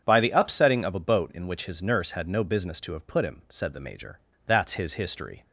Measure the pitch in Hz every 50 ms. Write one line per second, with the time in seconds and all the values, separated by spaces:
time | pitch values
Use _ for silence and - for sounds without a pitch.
0 | _ - 110 117 113 104 95 170 208 - - - 156 139 127 120 90 92 87 95
1 | 80 - 113 98 80 - - 87 90 90 90 - - - 87 80 90 107 120 101
2 | 85 - - 90 80 85 95 110 107 82 107 104 92 90 82 - - - 85 80
3 | - - - 170 117 78 69 71 _ _ - - 101 80 69 71 67 62 50 -
4 | - 52 - _ _ _ _ _ _ - 110 110 92 - - - 92 80 - -
5 | 98 - - - 71 50 50 - _ _